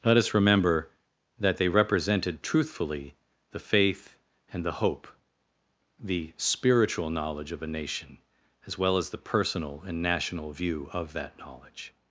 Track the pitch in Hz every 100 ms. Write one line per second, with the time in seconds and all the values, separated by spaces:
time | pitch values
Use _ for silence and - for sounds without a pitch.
0 | 117 117 110 104 101 101 87 80 78 _
1 | _ _ _ _ 98 90 90 98 107 95
2 | 82 104 90 80 - 156 151 - 78 73
3 | 69 _ _ _ _ 101 - 104 98 92
4 | - _ _ _ _ 92 82 80 104 73
5 | - _ _ _ _ _ _ _ _ _
6 | 104 87 80 - - - 127 123 107 -
7 | 80 80 78 76 76 80 78 80 73 -
8 | - - _ _ _ _ - 92 95 92
9 | 85 - - 110 95 87 76 71 - 85
10 | 87 85 - 85 76 73 87 78 71 90
11 | 80 78 71 - - 64 - - - _
12 | _